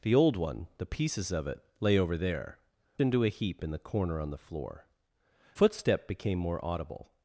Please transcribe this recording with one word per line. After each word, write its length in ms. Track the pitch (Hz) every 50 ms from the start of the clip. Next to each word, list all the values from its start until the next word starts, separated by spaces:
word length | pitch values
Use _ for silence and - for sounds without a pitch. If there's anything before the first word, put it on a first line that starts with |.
The 140 | - 110 117
old 200 | 135 160 160 120
one, 320 | 92 82 78 64 55 - - _ -
the 60 | -
pieces 460 | - - - 156 156 - 107 90 -
of 140 | 92 80 71
it, 160 | 71 64 - _ _ _ _
lay 180 | 107 104 101
over 200 | 98 92 82 87
there, 400 | 80 87 92 85 69 50 50 - _ _ _ _ _ _ _ _ -
into 240 | 139 131 120 123 117
a 60 | 107
heap 340 | - - 117 95 82 - -
in 60 | 80
the 80 | 78 78
corner 420 | _ - - 107 95 85 82 80
on 100 | 76 73
the 80 | 73 -
floor. 480 | - - 85 78 64 50 - - _ _ _ _ _ _ _ _ _ _ _ _ _ _
Footstep 560 | _ - 202 220 - - - - 101 - - -
became 300 | 98 - - 104 95 90
more 260 | 87 85 85 - -
audible. 480 | 85 87 82 76 76 - - - _ _ _